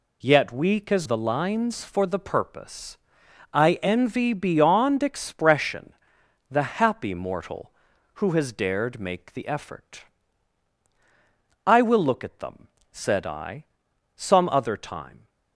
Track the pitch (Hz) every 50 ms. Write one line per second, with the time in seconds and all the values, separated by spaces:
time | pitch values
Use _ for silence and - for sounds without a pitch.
0 | _ _ _ _ - 127 143 143 123 - 120 127 151 185 208 214 - - 202 190
1 | 160 120 120 113 113 113 117 135 170 190 214 226 233 240 220 - - - - 202
2 | 196 180 190 190 - - - 123 98 - - - - - - - - - - _
3 | _ _ _ _ _ _ - - - _ - 143 151 165 175 - - 185 214 240
4 | 254 233 202 254 240 240 233 185 196 185 165 151 151 156 185 214 247 285 285 262
5 | 285 277 - - - - - - 160 156 156 135 - - - - - - _ _
6 | _ _ _ _ _ _ _ _ _ _ 131 143 139 123 - - 226 220 214 -
7 | - 104 92 87 92 92 92 85 - - - - - _ _ _ _ _ _ _
8 | _ _ _ - 214 190 156 165 147 127 107 - 104 95 95 98 113 123 120 -
9 | 98 90 90 90 _ - _ - - 107 147 147 - - - - _ _ - -
10 | - _ _ _ _ _ _ _ _ _ _ _ _ _ _ _ _ _ _ _
11 | _ _ _ _ _ _ _ _ _ _ _ _ _ 185 220 240 254 220 240 220
12 | 170 135 117 - - 95 _ _ - 64 - - - _ _ _ _ _ _ -
13 | - 120 107 95 85 85 76 76 78 85 98 147 - _ _ _ _ _ _ _
14 | _ _ _ - - - 202 185 180 156 - 139 120 120 104 - - - 90 82
15 | 71 62 - - _ _ _ _ _ _ _